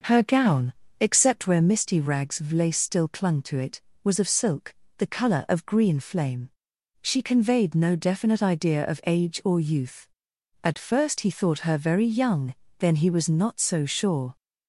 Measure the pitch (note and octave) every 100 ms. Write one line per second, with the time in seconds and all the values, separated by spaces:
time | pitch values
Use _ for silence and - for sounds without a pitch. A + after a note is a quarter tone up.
0 | - A#3+ G#3+ C4 B3 C#3 B2 - - -
1 | A3 - C4 A#3+ F#3 E3+ E3+ G#3+ - E3+
2 | D3 C#3+ C#3+ - D3+ D#3+ E3 D#3 - F#3
3 | D#3+ - F#3 D3+ - C3+ C3 - _ _
4 | G3+ F#3+ F#3+ - A3+ C#3 - - - -
5 | F#3+ - A#3+ D#3 - F3 - G#3+ G#3+ C#3+
6 | - F3+ C#3 B2 B2 _ _ _ _ _
7 | - C4+ - B3 A3 B3 F#3+ D#3+ E3+ F3
8 | F3+ F#3+ A3 A3 G3 E3 F3 D3+ - D3+
9 | - E3+ F3 - G3 F3 D#3 D#3 B2+ -
10 | - _ _ _ _ _ E3 D#3+ - B3
11 | D4+ - G#3 - F#3 D3+ E3 D#3 D#3+ F3
12 | A#3 A3 B3+ E3 C3 - - _ F3 D#3
13 | F3+ E3+ D#3+ D#3+ A3 - - E3 C#3+ -
14 | G#3 D3+ B2+ - _ _